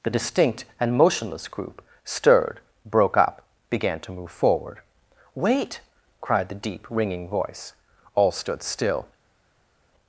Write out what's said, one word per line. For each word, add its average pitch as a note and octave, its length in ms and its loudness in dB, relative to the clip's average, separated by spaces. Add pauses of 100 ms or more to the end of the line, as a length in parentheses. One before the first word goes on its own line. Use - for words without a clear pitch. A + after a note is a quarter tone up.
The A2+ 60 0
distinct A#2+ 560 0 (140)
and A#2+ 140 2
motionless B2 540 2
group - 340 -12 (220)
stirred, - 560 4 (260)
broke G#2+ 320 2
up, - 260 2 (260)
began F#2+ 320 -2
to - 100 -14
move F2+ 200 -10
forward. - 480 0 (560)
"Wait!" A#3 460 -2 (400)
cried F#2+ 280 -2
the G2+ 60 -8
deep, G2+ 340 -10
ringing G2 380 -4
voice. - 460 -6 (420)
All G2+ 160 4
stood - 320 -8
still. F2 440 -4 (1000)